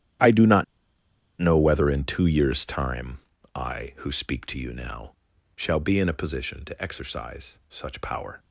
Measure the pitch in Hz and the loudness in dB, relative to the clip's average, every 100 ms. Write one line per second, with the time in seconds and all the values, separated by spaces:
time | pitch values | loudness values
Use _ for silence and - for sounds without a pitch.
0 | _ _ 120 110 110 98 - _ _ _ | _ _ 6 8 8 6 2 _ _ _
1 | _ _ _ - 87 80 76 76 73 69 | _ _ _ 0 4 6 4 4 2 0
2 | 69 - 87 76 69 60 - - 65 62 | -2 0 2 4 2 0 -4 -4 -4 -6
3 | 64 64 _ _ _ 64 62 60 58 - | -10 -14 _ _ _ -10 -8 -8 -12 -10
4 | 73 71 - 65 - 69 62 60 58 57 | -4 -4 -4 -8 -6 -8 -8 -8 -10 -10
5 | 53 _ _ _ _ - - 80 76 101 | -14 _ _ _ _ -8 0 0 2 2
6 | 90 78 82 67 - - - - - - | 2 -2 -4 -4 -6 -10 -12 -10 -10 -8
7 | 78 - 58 - - - _ - - - | -10 -10 -10 -14 -16 -18 _ -12 -12 -10
8 | - - - - _ | -8 -8 -10 -14 _